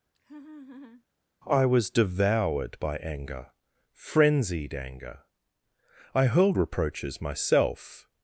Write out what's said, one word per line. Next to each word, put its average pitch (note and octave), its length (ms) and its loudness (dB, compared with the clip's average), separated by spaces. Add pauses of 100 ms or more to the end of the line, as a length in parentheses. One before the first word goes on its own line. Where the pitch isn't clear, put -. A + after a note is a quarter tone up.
(1500)
I C3+ 180 2
was B2 260 2
devoured F#2+ 880 0
by D2 200 -4
anger, C#2 480 -8 (460)
frenzied G2 800 0
anger. B1+ 460 -10 (920)
I C3+ 120 4
hurled E3 320 4
reproaches D#2 640 -2
myself. D2+ 880 0 (160)